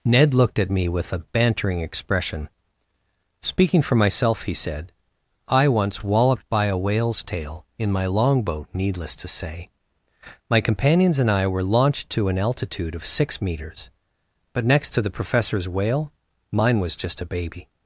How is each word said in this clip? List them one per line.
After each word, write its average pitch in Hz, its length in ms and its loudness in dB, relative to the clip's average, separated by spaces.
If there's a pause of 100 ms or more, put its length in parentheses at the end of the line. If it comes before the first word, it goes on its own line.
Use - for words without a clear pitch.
Ned 131 300 4
looked 127 240 4
at 95 140 0
me 92 180 0
with 85 240 -4
a 110 60 -4
bantering 107 640 -2
expression. 82 680 -4 (920)
"Speaking 180 400 2
for - 100 0
myself," 110 500 2
he 87 120 -4
said, 78 360 -4 (560)
"I 131 200 2
once 104 360 0
walloped 113 460 2
by 107 160 0
a 98 120 0
whale's 107 440 -2
tail, 80 440 -8 (120)
in 107 140 -2
my 95 160 0
longboat, 101 680 0
needless 90 440 -4
to - 100 -8
say. 85 420 -4 (800)
My 113 100 4
companions 151 600 2
and 120 100 2
I 98 160 2
were 92 180 -2
launched 120 480 0
to 101 180 0
an 92 100 0
altitude 95 560 -4
of 80 100 -10
six - 360 2
meters. 80 500 -8 (600)
But 117 120 -4
next 139 260 2
to 117 120 0
the 98 80 -4
professor's 104 580 -2
whale, 113 420 -2 (400)
mine 110 280 2
was 87 160 -2
just - 260 -8
a 90 40 -6
baby." 87 420 -8 (180)